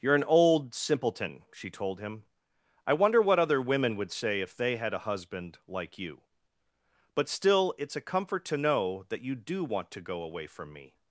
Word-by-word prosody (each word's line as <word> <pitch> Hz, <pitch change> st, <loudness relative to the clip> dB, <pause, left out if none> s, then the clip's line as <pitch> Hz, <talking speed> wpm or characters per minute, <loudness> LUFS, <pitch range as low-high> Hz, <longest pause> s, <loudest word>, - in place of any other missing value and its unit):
"You're 140 Hz, +3 st, +5 dB
an 145 Hz, -, +4 dB
old 160 Hz, -5 st, +6 dB
simpleton," -, -, -2 dB
she -, -, -10 dB
told 95 Hz, -1 st, -6 dB
him. 105 Hz, +1 st, -10 dB, 0.6 s
"I -, -, +5 dB
wonder 210 Hz, +9 st, +6 dB
what 195 Hz, -3 st, +5 dB
other 165 Hz, -5 st, +4 dB
women 130 Hz, -3 st, +1 dB
would 100 Hz, 0 st, -6 dB
say 100 Hz, -1 st, -1 dB
if 95 Hz, -, -8 dB
they 120 Hz, 0 st, 0 dB
had 110 Hz, -1 st, -4 dB
a -, -, -3 dB
husband 90 Hz, -4 st, -7 dB
like -, -, -8 dB
you? -, -, -10 dB, 0.9 s
But -, -, 0 dB
still 190 Hz, -1 st, +3 dB
it's 145 Hz, -, -7 dB
a 150 Hz, -, -4 dB
comfort 190 Hz, 0 st, -3 dB
to 150 Hz, -, -2 dB
know 95 Hz, -11 st, 0 dB
that -, -, -6 dB
you 135 Hz, +2 st, -5 dB
do 175 Hz, -, -5 dB
want 100 Hz, -, -5 dB
to 100 Hz, -, -11 dB
go 85 Hz, -1 st, -7 dB
away 80 Hz, -1 st, -9 dB
from 75 Hz, -, -14 dB
me." 70 Hz, -3 st, -19 dB
125 Hz, 200 wpm, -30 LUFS, 100-165 Hz, 0.9 s, old